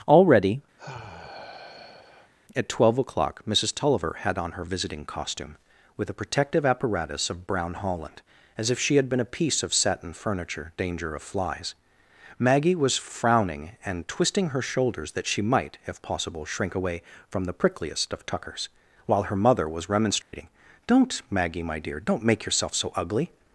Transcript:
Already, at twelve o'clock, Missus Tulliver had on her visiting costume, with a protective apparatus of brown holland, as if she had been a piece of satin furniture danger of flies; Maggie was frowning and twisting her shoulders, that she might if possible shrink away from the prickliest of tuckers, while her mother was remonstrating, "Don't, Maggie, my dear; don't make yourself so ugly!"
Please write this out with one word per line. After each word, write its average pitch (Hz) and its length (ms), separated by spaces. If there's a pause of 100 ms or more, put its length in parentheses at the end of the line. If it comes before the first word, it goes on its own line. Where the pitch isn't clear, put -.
Already, 139 540 (1900)
at 123 140
twelve 117 300
o'clock, 76 460
Missus - 260
Tulliver 104 500
had 92 160
on 85 160
her 87 120
visiting 85 400
costume, 76 520 (400)
with 104 120
a 101 100
protective 143 460
apparatus 98 640
of 90 180
brown 87 280
holland, 87 460 (360)
as 110 120
if 123 100
she - 180
had 135 120
been 123 120
a - 140
piece - 280
of 87 100
satin 90 400
furniture 82 600
danger 85 400
of 71 80
flies; 87 540 (640)
Maggie 143 340
was 139 240
frowning 92 760 (120)
and 87 220
twisting 180 420
her 127 120
shoulders, 117 500
that - 160
she - 160
might 107 420
if - 160
possible 82 440
shrink - 280
away 90 300 (260)
from 92 140
the 90 100
prickliest - 580
of - 140
tuckers, - 440 (360)
while 101 180
her 101 120
mother 98 340
was 82 180
remonstrating, - 600 (400)
"Don't, 254 420
Maggie, 87 320
my 80 160
dear; 76 220
don't 117 260
make 113 180
yourself - 300
so - 220
ugly!" 101 360 (240)